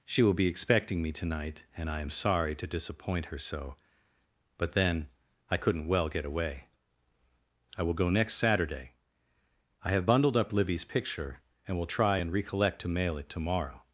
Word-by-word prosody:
She 125 - +4
will 100 -3 +7
be 95 +1 +3
expecting 95 +1 +2
me 80 -1 -2
tonight 80 -1 -5
and 80 -2 -5
I 75 0 -3
am 70 - -6
sorry 80 -1 +2
to - - -7
disappoint 90 -4 -4
her - - -9
so, 70 -3 -5 0.8
but - - -2
then 85 -5 +2 0.4
I - - +2
couldn't 80 -1 0
well 90 -3 +2
get 75 - -4
away. 75 -2 -4 1.1
I - - -1
will 85 +1 +1
go 90 +1 +1
next 110 +4 +3
Saturday. 65 -1 +1 0.9
I 90 - -1
have 95 -2 +2
bundled 130 +3 +6
up 110 -2 +1
Livy's 95 -4 +1
picture - - -4 0.3
and 95 - -3
will 85 -1 -3
try 100 0 +3
and 85 -3 -2
recollect 100 -1 0
to - - -6
mail 85 -2 0
it 70 0 -11
tomorrow. 85 -4 -3
85 Hz, 175 wpm, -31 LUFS, 80-100 Hz, 1.1 s, will